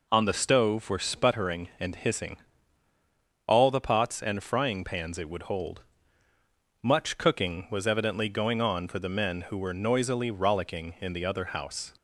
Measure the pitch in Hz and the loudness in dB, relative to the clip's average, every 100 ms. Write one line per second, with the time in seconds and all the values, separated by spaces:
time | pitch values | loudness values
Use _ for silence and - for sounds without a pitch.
0 | _ 110 104 - - 131 110 110 - 95 | _ 2 2 0 4 4 4 0 -2 -2
1 | - - 127 117 92 85 87 - 92 87 | -2 2 2 2 -2 -4 -8 -6 -6 -2
2 | 120 - 85 - - _ _ _ _ _ | -2 -2 -8 -12 -18 _ _ _ _ _
3 | _ _ _ _ - 113 135 131 - 110 | _ _ _ _ 4 6 6 4 2 2
4 | 120 - 107 101 - 120 139 95 90 90 | 2 -2 -4 -4 -2 0 0 -2 -4 -6
5 | 82 85 78 85 - 101 82 - - _ | -4 -6 -6 -8 -6 -4 -4 -10 -18 _
6 | _ _ _ _ _ _ _ _ 117 156 | _ _ _ _ _ _ _ _ 2 2
7 | - - 170 - 90 85 - 101 104 107 | 2 2 2 4 -2 -2 -4 -2 2 2
8 | 110 98 107 104 110 113 117 90 87 95 | 0 0 -2 0 0 2 0 0 -4 -4
9 | 92 98 101 90 - 101 95 90 107 127 | -2 0 0 -2 -6 -6 -4 -2 0 2
10 | 123 123 120 98 95 101 85 85 82 - | 0 -2 -2 2 2 2 -2 -6 -8 -8
11 | 92 87 90 92 87 - 71 - - _ | -6 -2 -2 -2 -4 -6 -6 -10 -12 _